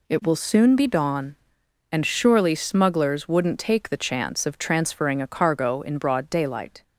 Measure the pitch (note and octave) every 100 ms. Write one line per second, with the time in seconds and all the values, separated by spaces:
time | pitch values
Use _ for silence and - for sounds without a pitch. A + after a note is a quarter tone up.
0 | _ D#3 E3 D#3+ - G#3+ A#3+ C4 C#4 E3+
1 | C#3+ C#3 C3+ C#3+ _ _ _ _ _ D#3+
2 | D3+ - A#3+ A3+ F3 D#3+ - F#3+ F#3+ E3
3 | C#3+ C#3+ - E3+ F3 - - A3 - C#3+
4 | - B2+ D#2 - D3+ - - D#3+ D#3+ -
5 | D3 C#3 C3+ - E3+ C#3+ B2 C3 - D3
6 | C#3+ C3 C#3+ E3+ C#3 A#2 C#2 - _